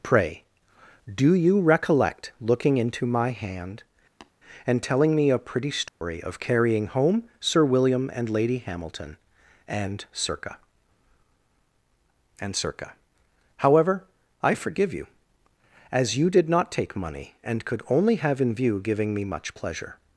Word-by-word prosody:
Pray, - - +2 0.7
do 140 - +5
you 185 +2 +5
recollect 160 -4 +3
looking 125 +5 +2
into 120 +1 -2
my 120 0 0
hand, 95 -3 -10 0.8
and 125 -2 +1
telling 150 +4 +3
me 145 -2 +4
a 125 - +3
pretty 130 +4 -5
story 85 -9 -5
of 90 -2 -9
carrying 115 -3 +1
home 165 - +1
Sir 160 -2 +4
William 130 0 +2
and 120 -2 -4
Lady 115 +4 0
Hamilton, 85 -7 -11 0.5
and 100 -1 -6
circa. - - -5 1.8
And 100 -1 -7
circa. - - -4 0.6
However, 160 +7 +4 0.4
I - - +4
forgive 195 -2 -2
you; - - -9 0.8
as 125 -2 +1
you 165 +5 +3
did 175 -3 +4
not 170 +1 +2
take - - -4
money, 75 -7 -9
and 115 -1 -5
could 115 -2 -5
only 220 +7 +4
have 145 -5 -1
in 120 -4 +1
view 115 -6 0
giving 105 0 -2
me 100 - -3
much 95 -1 -7
pleasure. - - -9
125 Hz, 135 wpm, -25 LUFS, 105-150 Hz, 1.8 s, do